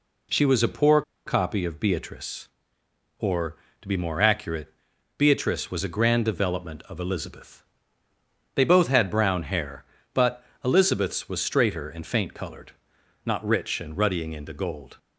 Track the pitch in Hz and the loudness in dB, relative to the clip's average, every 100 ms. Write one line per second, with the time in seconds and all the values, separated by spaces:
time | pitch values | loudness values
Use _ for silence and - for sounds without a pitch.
0 | _ _ _ - 143 123 113 - 151 151 | _ _ _ 0 2 4 2 2 4 4
1 | 151 _ - 113 90 104 87 76 104 82 | 2 _ -2 0 0 0 -2 -2 0 0
2 | - - - - - _ _ _ _ _ | -4 -12 -12 -12 -16 _ _ _ _ _
3 | _ _ 104 87 80 - _ _ 95 95 | _ _ 0 0 -2 -6 _ _ -4 -2
4 | 87 80 107 101 - 80 76 _ _ _ | -2 2 2 2 -4 -6 -6 _ _ _
5 | _ _ 147 139 - 85 - 87 92 95 | _ _ 2 4 0 -2 -4 -4 -4 0
6 | 117 120 110 87 95 90 85 78 - 85 | 2 2 0 0 -2 -2 -6 -12 -12 -6
7 | 90 90 85 - - - _ _ _ _ | -4 -4 -6 -14 -20 -20 _ _ _ _
8 | _ _ _ _ _ - 131 180 139 127 | _ _ _ _ _ 0 4 4 6 4
9 | 98 104 104 90 76 90 71 69 _ _ | 4 2 2 0 0 -4 -4 -12 _ _
10 | _ - 123 - _ _ 127 165 185 104 | _ 2 2 0 _ _ 2 2 2 0
11 | 92 - - 92 - 143 117 80 73 82 | 0 -2 -6 -6 -2 2 2 0 -8 -10
12 | - 113 92 - 85 69 - _ _ _ | -2 -2 -2 -6 -10 -10 -18 _ _ _
13 | _ _ - 104 104 107 - - 80 78 | _ _ -4 -4 0 -2 -2 -8 -6 0
14 | 104 90 80 78 76 76 92 76 65 - | 0 0 -4 -8 -10 -6 -4 -6 -12 -20
15 | _ | _